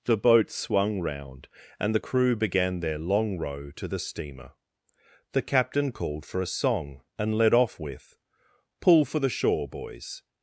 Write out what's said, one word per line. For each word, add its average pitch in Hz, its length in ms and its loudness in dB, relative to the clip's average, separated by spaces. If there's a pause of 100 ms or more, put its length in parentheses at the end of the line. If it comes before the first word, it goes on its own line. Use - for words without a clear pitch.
The 113 120 4
boat 117 320 6
swung 104 500 0
round 71 480 -6 (320)
and 107 140 0
the 110 60 2
crew 127 400 2
began 92 420 0
their 80 200 -2
long 98 380 0
row 71 360 -6
to - 140 -8
the 90 120 -4
steamer; 67 540 -10 (800)
the 135 100 2
captain 139 480 0
called 78 340 -4
for 92 160 -4
a 92 60 -2
song 78 560 -2 (140)
and 107 180 0
led 110 180 4
off 120 260 2
with 73 380 -8 (640)
"Pull 165 240 6
for - 140 -4
the 135 100 0
shore, 85 380 0
boys." 62 560 -12 (200)